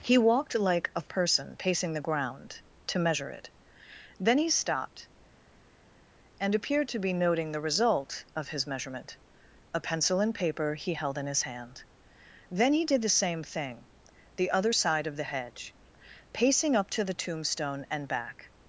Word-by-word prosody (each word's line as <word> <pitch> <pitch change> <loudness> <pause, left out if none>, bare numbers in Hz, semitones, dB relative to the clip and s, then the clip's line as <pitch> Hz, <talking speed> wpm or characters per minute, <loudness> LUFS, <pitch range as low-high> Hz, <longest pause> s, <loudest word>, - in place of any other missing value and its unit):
He 250 +1 +6
walked 245 +4 +4
like 185 -6 +2
a - - -2
person 175 +2 +1
pacing 180 -2 0
the 155 -1 -5
ground, 145 -6 -4 0.3
to - - -1
measure 165 -5 +1
it; - - -14 0.7
then 235 +8 +4
he 325 +2 +1
stopped, 320 - 0 1.3
and 200 +1 +1
appeared 285 +5 +1
to 235 - -3
be 190 -2 -1
noting 170 -3 +1
the 150 0 -4
result 160 - +1
of 155 -3 -5
his 145 -3 -2
measurement 130 -2 -7 0.6
a 165 - 0
pencil 170 +4 +2
and 225 +2 +1
paper 155 -5 -1
he 160 +3 -4
held 145 -2 -4
in 140 - -5
his 140 0 +2
hand; 120 0 -10 0.7
then 235 +10 +4
he 320 +2 +2
did 270 -6 +3
the 220 - +3
same 175 -4 +3
thing, 140 -6 -7 0.5
the 185 0 +1
other 225 +5 +2
side 155 -8 +3
of 145 - -9
the 150 -1 -4
hedge, 125 -4 -7 0.6
pacing 270 +2 +4
up 195 -1 0
to 215 - 0
the 190 -2 -4
tombstone 155 -5 -3
and 145 -2 -4
back. - - -6
170 Hz, 165 wpm, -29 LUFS, 150-215 Hz, 1.3 s, He